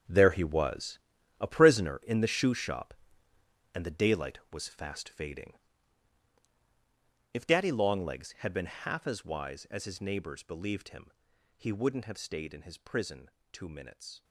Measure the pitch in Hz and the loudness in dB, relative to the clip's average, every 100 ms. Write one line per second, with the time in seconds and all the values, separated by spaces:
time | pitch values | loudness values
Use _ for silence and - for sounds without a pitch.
0 | - 95 95 92 80 78 73 - - - | 4 8 8 8 0 2 0 -4 -12 -14
1 | _ _ _ _ 104 - 160 117 82 67 | _ _ _ _ -8 8 10 10 -2 -6
2 | - 110 110 - 131 117 - 62 - - | -2 0 2 2 0 0 -4 -6 -8 -18
3 | - - _ _ _ _ _ - 87 76 | -20 -20 _ _ _ _ _ -8 -8 2
4 | 107 98 67 - _ 76 - - 78 73 | 4 4 -2 -10 _ -12 -12 -10 -10 -10
5 | - - 76 69 - - _ _ _ _ | -14 -10 -10 -10 -16 -20 _ _ _ _
6 | _ _ _ _ _ _ _ _ _ _ | _ _ _ _ _ _ _ _ _ _
7 | _ _ _ 120 - 165 190 120 101 101 | _ _ _ -10 2 4 4 2 2 2
8 | 82 65 - - 104 92 90 - - 165 | -2 -6 -12 -8 -4 -4 -6 -8 -6 -6
9 | 151 107 - 78 69 69 - 107 101 87 | -4 -6 -6 -6 -6 -10 -10 -10 -8 -8
10 | 98 98 78 69 - 85 101 101 - - | -4 -4 -6 -12 -12 -8 -6 -6 -8 -18
11 | - _ _ _ _ _ 117 101 131 135 | -20 _ _ _ _ _ -6 -2 -2 -2
12 | 110 101 - 80 78 76 87 82 - 123 | -10 -12 -8 -8 -8 -12 -16 -18 -6 -6
13 | 98 69 65 _ _ - 90 71 64 - | -4 -10 -20 _ _ -14 -12 -12 -16 -18
14 | - - _ | -20 -20 _